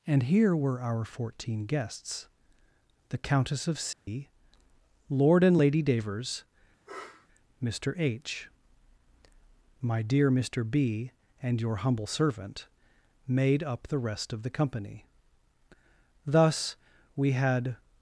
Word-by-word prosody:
And 140 -4 +4
here 190 - +5
were 135 -5 -1
our 115 -2 -3
fourteen 115 -1 -7
guests. 140 -1 -5 0.8
The - - -5
Countess 135 0 0
of 160 -5 -1
C, 125 +8 -7 0.8
Lord 145 +6 +6
and 185 -2 +8
Lady 150 +1 +5
Davers, 115 -3 -2 1.2
Mister 125 +3 -3
H, 140 -9 -3 1.3
my 115 -2 -1
dear 140 +5 +4
Mister 130 -1 +1
B 120 0 -1 0.3
and 120 -2 -1
your 115 -1 -2
humble 120 -2 -1
servant, 135 -7 -2 0.6
made 135 +2 +3
up 120 -1 -7
the 150 - -1
rest 115 -4 -5
of 110 -2 -7
the 130 - -5
company. 115 -7 -4 1.2
Thus 160 +1 +4 0.4
we 140 0 +2
had 130 -2 +1
130 Hz, 115 wpm, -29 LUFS, 115-145 Hz, 1.3 s, and